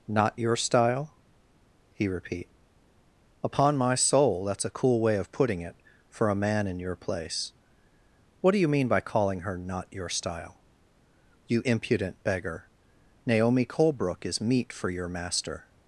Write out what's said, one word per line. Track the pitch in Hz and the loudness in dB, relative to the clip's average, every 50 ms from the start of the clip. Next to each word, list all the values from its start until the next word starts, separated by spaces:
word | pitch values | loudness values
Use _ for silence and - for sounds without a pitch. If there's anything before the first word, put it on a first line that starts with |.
| _ | _
"Not | - 107 107 107 110 - | -2 0 2 2 2 0
your | - 113 113 117 | -2 0 0 0
style?" | - - - - 123 117 120 123 131 151 - _ _ _ _ _ _ _ _ _ _ _ _ _ _ _ _ | 0 0 2 4 4 4 4 0 -2 -6 -10 _ _ _ _ _ _ _ _ _ _ _ _ _ _ _ _
he | _ - 107 | _ -4 -2
repeat. | 98 92 85 - - 90 87 87 _ _ _ _ _ _ _ _ _ _ _ _ _ _ _ _ _ _ _ - | -2 -2 -6 -6 -8 -10 -10 -10 _ _ _ _ _ _ _ _ _ _ _ _ _ _ _ _ _ _ _ -8
"Upon | 131 - - 143 143 151 | -2 2 4 4 4 4
my | 135 123 123 127 | 2 2 2 2
soul, | 123 - - - 135 147 123 90 87 98 | 2 2 4 6 6 6 4 2 0 -2
that's | 101 98 - - | -4 -4 -4 -6
a | 101 | -8
cool | _ - - 131 120 113 | _ 0 2 2 2 4
way | 110 113 107 | 2 2 2
of | 98 92 - | 0 -2 -6
putting | - - 139 117 101 87 | 0 0 0 0 0 -4
it, | 85 85 - _ _ - _ _ _ _ | -6 -10 -14 _ _ -20 _ _ _ _
for | - - 117 104 | -4 -2 0 0
a | 101 | 2
man | 98 101 104 107 107 101 | 0 0 0 0 0 -2
in | 95 87 90 | -4 -6 -6
your | 90 92 87 | -6 -8 -8
place! | - - - 98 85 80 80 - - - - _ _ _ _ _ _ _ _ _ _ _ _ _ _ _ _ _ _ | -8 -8 -8 -6 -6 -8 -8 -8 -8 -8 -10 _ _ _ _ _ _ _ _ _ _ _ _ _ _ _ _ _ _
What | - 185 | 2 2
do | 190 | 4
you | 208 175 | 4 2
mean | 151 147 143 131 | 2 4 2 2
by | 117 107 95 | 4 2 2
calling | - - - 110 101 98 98 90 | 0 0 0 2 2 2 0 -4
her | 82 104 92 | -6 -6 -8
'not | 90 90 92 92 90 - _ | -6 -6 -6 -6 -6 -8 _
your | - 95 87 85 | -10 -10 -8 -6
style?' | - - - 92 85 82 85 85 - _ _ _ _ _ _ _ _ _ _ _ _ _ _ _ _ _ _ | -6 -6 -6 -6 -8 -8 -12 -14 -18 _ _ _ _ _ _ _ _ _ _ _ _ _ _ _ _ _ _
You | - 120 117 - | -2 -2 0 2
impudent | 131 117 110 - - 120 98 101 90 - _ | 0 0 0 0 0 0 0 0 -6 -8 _
beggar! | _ 110 95 92 85 90 80 - - _ _ _ _ _ _ _ _ _ _ _ _ | _ -2 -2 -2 -4 -8 -8 -10 -14 _ _ _ _ _ _ _ _ _ _ _ _
Naomi | 120 117 110 110 120 123 127 120 | 0 2 4 4 4 4 2 0
Colebrook | - - - 156 160 143 113 101 90 85 - - | -2 2 2 2 2 2 0 -4 -4 -4 -4 -6
is | 92 85 - | -6 -4 -2
meat | 104 113 131 127 113 _ | 0 0 0 0 0 _
for | - - - 95 | -10 -6 -6 -6
your | 90 90 90 87 | -4 -4 -6 -6
master!" | 90 87 87 90 - - - - 78 78 - _ _ _ _ | -6 -6 -6 -4 -6 -6 -6 -6 -10 -12 -14 _ _ _ _